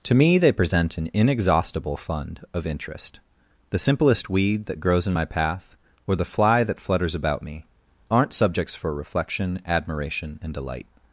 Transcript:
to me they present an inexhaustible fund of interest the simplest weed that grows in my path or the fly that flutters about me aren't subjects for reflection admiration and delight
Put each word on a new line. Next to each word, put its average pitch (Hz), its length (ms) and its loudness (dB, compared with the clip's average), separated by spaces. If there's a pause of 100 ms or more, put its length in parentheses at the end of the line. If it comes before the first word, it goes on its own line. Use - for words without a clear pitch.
to - 120 2
me 160 220 6
they 175 140 6
present 85 460 2
an 82 160 -4
inexhaustible 90 800 2
fund 78 460 -8 (120)
of 85 120 -4
interest - 540 -8 (500)
the 92 100 -2
simplest 139 500 2
weed 101 360 0
that - 140 -8
grows 90 280 2
in 95 60 0
my 82 140 0
path 80 500 -4 (320)
or 98 80 2
the 85 80 -2
fly 113 400 2
that 101 160 -4
flutters 90 340 -2
about 76 300 -4
me 76 220 -12 (440)
aren't 120 240 2
subjects 90 400 0
for 80 200 -6
reflection 90 760 -4
admiration 78 760 -4
and 78 140 -8
delight 65 320 -8 (260)